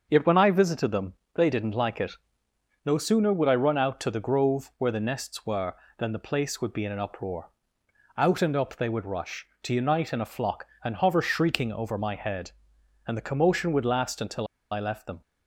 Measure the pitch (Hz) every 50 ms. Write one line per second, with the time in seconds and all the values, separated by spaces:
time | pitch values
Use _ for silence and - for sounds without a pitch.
0 | _ _ 151 147 139 170 170 185 196 208 180 185 196 170 156 - - 117 101 101
1 | 98 95 - _ _ _ _ - 170 160 131 117 107 110 101 120 120 113 - -
2 | - - - _ _ _ _ _ _ _ _ _ _ _ _ _ _ 143 147 160
3 | - - 220 226 208 208 202 170 151 139 131 123 131 147 151 143 131 135 - -
4 | - 131 117 113 101 123 131 135 139 135 135 139 - - _ _ 131 123 110 107
5 | 107 120 135 135 - - - - _ 113 107 98 92 90 - - - - _ -
6 | 120 113 110 107 - - 147 143 143 143 - - 127 117 - 110 104 101 101 101
7 | 104 101 - - 98 95 90 82 - - _ _ _ _ _ _ _ _ _ _
8 | _ _ _ - 135 170 185 - 180 156 143 143 131 - - - 123 117 113 113
9 | 95 98 98 90 - - - - - _ _ _ - - 120 123 123 143 156 165
10 | 160 - - 120 110 - - - 117 101 - - - _ _ _ - 123 107 -
11 | 190 185 170 170 - - - - 160 170 - - 135 113 104 107 117 - 110 98
12 | 107 104 101 - - 107 98 92 87 - - _ _ _ _ _ _ _ _ _
13 | _ - 117 113 - - 143 139 160 180 175 - - 170 156 139 120 120 123 127
14 | 127 - - - 113 107 - - 110 - _ _ _ _ 104 104 104 107 107 -
15 | _ - 92 85 _ _ _ _ _